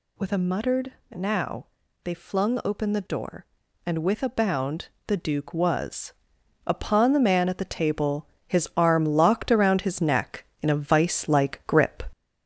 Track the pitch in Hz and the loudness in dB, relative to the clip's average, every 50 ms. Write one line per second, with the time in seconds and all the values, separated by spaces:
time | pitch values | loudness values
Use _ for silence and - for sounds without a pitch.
0 | _ _ _ _ 196 - 202 185 180 180 185 202 226 254 254 262 254 254 - _ | _ _ _ _ -6 -4 -2 -2 0 -2 -2 -2 -2 0 -2 -2 -2 -6 -12 _
1 | _ _ - 165 185 202 214 185 143 - - 120 - _ _ _ _ _ _ _ | _ _ -10 -8 -4 -2 -2 -2 -4 -4 -8 -12 -12 _ _ _ _ _ _ _
2 | _ 180 175 - - - - 196 196 220 247 233 - 196 208 - 214 208 208 214 | _ -8 -8 -8 -10 -4 -2 0 0 0 0 -2 -2 -4 -4 -2 -2 -2 -2 -4
3 | 185 - 160 113 113 - - - - _ _ _ _ _ _ _ _ - 165 160 | -4 -4 -6 -6 -6 -8 -12 -16 -20 _ _ _ _ _ _ _ _ -4 -4 0
4 | 156 185 214 - 269 247 - - 220 202 160 131 131 139 151 170 - - _ _ | 0 0 0 0 -2 -4 -2 -2 -2 0 0 -2 -2 -2 -4 -6 -10 -14 _ _
5 | _ - 208 185 - 156 147 143 - - - 160 175 175 143 - - 65 - - | _ -4 -4 -4 -2 -2 -4 -4 -4 -6 -4 0 0 0 0 0 -2 -6 -8 -12
6 | - - _ _ _ _ _ _ _ _ _ _ _ - 170 - - - 214 208 | -14 -14 _ _ _ _ _ _ _ _ _ _ _ -4 -4 -4 -2 0 2 4
7 | 233 262 285 294 254 202 185 180 180 185 185 - 190 - - - 165 156 151 - | 4 4 4 4 4 4 4 2 2 0 -2 -4 -8 -10 -4 -2 -2 -2 0 0
8 | 147 143 143 147 - _ _ _ _ _ - 180 - - _ - 170 165 165 165 | 0 0 -2 -4 -8 _ _ _ _ _ 0 0 0 0 _ 2 2 4 4 4
9 | 160 151 147 151 160 190 226 - - - 240 214 202 190 190 190 - 196 170 - | 2 2 4 4 4 4 4 2 0 0 2 4 4 4 2 2 0 -2 -2 0
10 | 165 151 139 113 101 - - - - _ _ _ - 151 147 147 147 - 156 156 | 0 2 2 0 -2 -4 -14 -18 -18 _ _ _ -2 0 0 0 2 2 2 2
11 | 165 175 - - - - 151 143 139 139 - - _ - - 160 143 - - - | 2 0 -2 -6 -2 2 2 2 2 0 -4 -10 _ 2 2 2 2 2 -2 -10
12 | - - - _ _ _ _ _ _ | -10 -10 -10 _ _ _ _ _ _